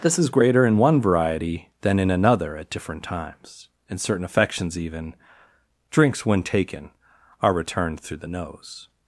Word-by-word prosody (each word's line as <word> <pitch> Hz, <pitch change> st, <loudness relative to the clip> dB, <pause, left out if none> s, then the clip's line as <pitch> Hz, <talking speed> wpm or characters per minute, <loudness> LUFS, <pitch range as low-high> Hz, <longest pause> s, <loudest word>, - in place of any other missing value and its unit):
This 170 Hz, 0 st, +3 dB
is 160 Hz, -6 st, +2 dB
greater 125 Hz, 0 st, +5 dB
in 110 Hz, -3 st, +4 dB
one 140 Hz, +5 st, +5 dB
variety 85 Hz, -2 st, -1 dB
than 100 Hz, -1 st, +1 dB
in 95 Hz, -1 st, +1 dB
another 95 Hz, -4 st, +2 dB
at 80 Hz, -, -14 dB
different -, -, -9 dB
times. -, -, -11 dB, 0.2 s
In 90 Hz, -, -8 dB
certain 100 Hz, -3 st, -2 dB
affections 90 Hz, -1 st, 0 dB
even 80 Hz, 0 st, -9 dB, 0.7 s
"drinks 150 Hz, -5 st, +3 dB
when 100 Hz, -5 st, +1 dB
taken 95 Hz, -2 st, -3 dB, 0.5 s
are -, -, +5 dB
returned 80 Hz, -4 st, -4 dB
through -, -, -12 dB
the 85 Hz, -, -13 dB
nose." 85 Hz, -2 st, -12 dB
95 Hz, 160 wpm, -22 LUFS, 85-115 Hz, 0.7 s, greater